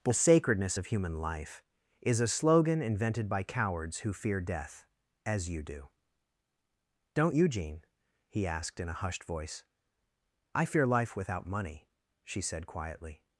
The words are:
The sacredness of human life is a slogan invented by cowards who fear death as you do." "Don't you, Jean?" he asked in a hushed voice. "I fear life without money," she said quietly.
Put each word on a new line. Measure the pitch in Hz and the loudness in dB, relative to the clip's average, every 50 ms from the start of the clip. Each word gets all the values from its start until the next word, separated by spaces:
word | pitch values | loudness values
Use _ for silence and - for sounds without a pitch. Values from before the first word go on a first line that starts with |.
| _ | _
The | 127 120 | 2 2
sacredness | - - 170 165 165 - - 113 95 98 92 - | 6 8 8 8 8 8 4 2 2 2 0 -2
of | 101 90 | -4 -2
human | - 117 104 92 85 80 | -2 -2 -2 -2 -2 -4
life | 78 80 80 80 78 - - - - _ _ _ _ _ _ _ _ | -4 -4 -4 -4 -6 -8 -12 -14 -20 _ _ _ _ _ _ _ _
is | - 117 123 110 | 0 0 2 2
a | 120 | 2
slogan | 107 - - 156 160 160 165 160 160 160 160 | 0 0 2 4 6 6 6 6 4 2 0
invented | 143 113 110 98 113 113 110 120 107 | 0 0 0 2 0 0 0 0 -2
by | 98 104 98 95 | 0 -2 -2 -2
cowards | - - 131 113 98 90 82 80 82 - - | -2 -2 -2 0 0 0 -2 -4 -6 -8 -4
who | - 110 95 | -4 -4 -4
fear | - - 110 98 95 | -2 -2 -2 -2 0
death | 87 92 90 78 73 - - - - _ _ _ _ _ _ _ _ | -2 -2 -4 -4 -6 -8 -14 -20 -20 _ _ _ _ _ _ _ _
as | 110 107 101 87 87 | -4 -2 -2 -2 -4
you | 85 78 | -6 -6
do." | 71 - 73 71 71 - _ _ _ _ _ _ _ _ _ _ _ _ _ _ _ _ _ _ _ _ _ _ _ _ _ | -6 -8 -12 -12 -14 -18 _ _ _ _ _ _ _ _ _ _ _ _ _ _ _ _ _ _ _ _ _ _ _ _ _
"Don't | 151 151 175 131 | 2 2 4 4
you, | 147 180 175 | 4 4 4
Jean?" | 117 104 80 76 78 80 _ _ _ _ _ _ _ _ _ | 2 -2 -4 -6 -8 -12 _ _ _ _ _ _ _ _ _
he | _ - 107 98 | _ -2 -2 0
asked | 87 80 80 80 - _ - | 0 -2 -4 -4 -8 _ -6
in | 90 85 | -6 -6
a | 80 | -6
hushed | - - 90 87 - - | -4 -4 -6 -6 -6 -8
voice. | - 87 80 78 80 - - _ _ _ _ _ _ _ _ _ _ _ _ _ _ _ _ _ _ _ | -6 -6 -6 -6 -8 -12 -16 _ _ _ _ _ _ _ _ _ _ _ _ _ _ _ _ _ _ _
"I | 135 165 | -2 -2
fear | 160 - 160 139 | 2 2 2 4
life | 123 123 120 117 - - | 4 4 2 2 0 -4
without | 101 95 - 95 90 - | -6 -4 -4 -4 -6 -4
money," | 90 95 104 101 78 73 78 _ _ _ _ _ _ _ _ | -4 -4 -4 -4 -6 -8 -12 _ _ _ _ _ _ _ _
she | _ - - 101 | _ -8 -6 -4
said | 87 - 85 80 80 | -4 -4 -6 -6 -8
quietly. | - - 90 78 80 76 - 82 80 78 _ _ _ _ | -8 -8 -8 -6 -8 -8 -10 -12 -16 -16 _ _ _ _